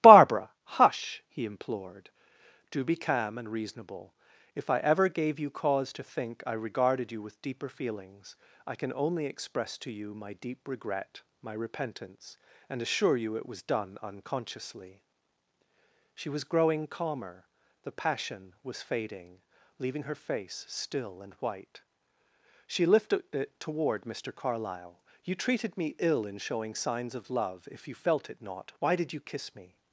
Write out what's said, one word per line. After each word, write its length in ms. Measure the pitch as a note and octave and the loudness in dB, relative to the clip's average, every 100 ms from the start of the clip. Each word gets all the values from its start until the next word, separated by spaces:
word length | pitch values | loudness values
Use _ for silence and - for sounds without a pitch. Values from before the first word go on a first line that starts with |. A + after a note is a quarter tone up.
"Barbara, 480 | A3+ G3+ C#3 G#2+ F#2 _ | 12 12 12 4 -4 _
hush!" 580 | - - B3 - - - _ | -12 4 6 6 -12 -14 _
he 160 | - | -8
implored: 640 | A2 G#2 - G#2+ F#2 F#2+ - _ _ _ - _ _ | -6 -6 -6 -6 -8 -16 -20 _ _ _ -20 _ _
"do 120 | C#3+ | -4
be 120 | C3 | -2
calm 420 | E3 - C3 G#2+ A2+ | -2 0 0 0 -6
and 100 | A2 | -6
reasonable. 640 | A2 G#2+ - G2 F#2+ G2 _ _ - _ | -4 -4 -8 -12 -14 -14 _ _ -20 _
If 120 | - - | -8 -2
I 120 | B2+ | 0
ever 300 | D3 D#3+ F#3+ | 4 4 4
gave 280 | - D#3 C#3+ | 2 -2 -2
you 140 | D3 | -6
cause 420 | - D3+ C#3 C3 | -2 2 2 0
to 100 | - | -8
think 400 | - - A#2+ A2+ - | -8 -6 -6 -6 -8
I 80 | |
regarded 580 | A2+ A2 C3 B2+ C3 A2 | -6 -4 2 2 2 -4
you 80 | A2 | -8
with 200 | G#2 - | -10 -10
deeper 260 | C#3+ C3 C3+ | -10 -8 -12
feelings, 680 | - B2 G#2+ F#2+ G2 G2 - - - - | -6 -6 -6 -12 -20 -20 -20 -20 -18 -12
I 100 | A#2+ | -6
can 180 | C3 | -6
only 320 | C3 D3 F3 C#3+ | -2 -2 -2 -4
express 500 | - - C3 A2+ - | -8 -6 -4 -4 -8
to 140 | C#3 | -10
you 220 | G#2 G#2 | -10 -10
my 180 | G#2 G2+ | -10 -12
deep 340 | G2 A#2+ B2+ - | -10 -10 -10 -10
regret, 540 | B2+ A2 G2 - - _ _ | -8 -4 -6 -6 -16 _ _
my 100 | A#2 | -12
repentance, 880 | G#2+ A2+ - B2+ - F#2+ F#2+ - - _ - _ | -8 -8 -6 -8 -8 -16 -16 -20 -20 _ -20 _
and 100 | C3 | -6
assure 380 | A#2 - G3+ C3 | -4 2 4 2
you 180 | A2 A2 | 0 -4
it 100 | - | -8
was 160 | G#2 | -14
done 360 | - A#2+ F#2+ G2+ | -2 -2 -2 -10
unconsciously." 1000 | G#2+ G2 - C3+ A2 G#2+ - A2 F#2 G2 _ _ _ _ _ _ _ _ _ _ _ | -12 -12 -6 -6 -6 -12 -14 -14 -18 -20 _ _ _ _ _ _ _ _ _ _ _
She 160 | - D#3 | -12 -8
was 140 | C#3+ | -8
growing 420 | - E3 D#3+ D#3 D3+ | -2 2 2 2 -4
calmer. 580 | - E3+ C#3 F#2+ F#2 _ _ _ _ | -6 -4 -4 -10 -14 _ _ _ _
The 100 | - | -14
passion 600 | - D#3+ C#3+ - G2+ F#2+ _ | -4 -4 -4 -8 -10 -14 _
was 160 | C3 A2 | -12 -12
fading, 640 | - B2 A2 G2 F2 F2+ _ _ _ _ | -6 -4 -4 -10 -16 -20 _ _ _ _
leaving 260 | C3 C#3+ | -6 -6
her 120 | C#3 | -8
face 500 | D3 - B2+ F#2+ - - | -10 -6 -6 -6 -14 -12
still 520 | - - C#3+ A2+ F#2 | -12 -6 -6 -8 -12
and 120 | G2 - | -18 -8
white. 400 | A#2+ G2 - - _ _ _ _ _ _ _ _ _ | -6 -6 -14 -20 _ _ _ _ _ _ _ _ _
She 180 | - E3+ | 0 4
lifted 380 | G#3+ - G3+ - | 4 4 -2 -2
it 260 | C#3 C#3 _ | -6 -6 _
toward 480 | - D#3 D3 G#2+ A2+ | -8 -2 0 -2 -6
Mister 240 | G#2+ - | -10 -10
Carlyle. 680 | - C3+ A#2 G#2+ F2+ F2 F2 _ - | -6 -4 -4 -6 -8 -14 -20 _ -14
"You 100 | - | -8
treated 420 | F3+ - B3 G#3 - | -4 -2 -2 -4 -4
me 200 | D#3 - | -6 -2
ill 260 | E3+ C#3+ | 0 0
in 140 | G#2 G2+ | -2 -8
showing 380 | - A#2 A2 A2 | -6 -4 -4 -6
signs 400 | D3 A#2+ B2 B2 | -4 -4 -6 -10
of 140 | G2+ | -4
love, 360 | B2 G2+ F#2 - | -2 -2 -6 -16
if 200 | - - | -16 -14
you 60 | |
felt 360 | - F3+ D3+ - | -4 0 0 -2
it 100 | - | -14
not. 300 | G#2 F#2+ - _ | -12 -12 -14 _
Why 160 | D3+ | 0
did 180 | F3 D#3 | 0 -2
you 60 | D3+ | -6
kiss 380 | - D3 - - | -10 -12 -12 -18
me?" 180 | F2+ _ _ | -20 _ _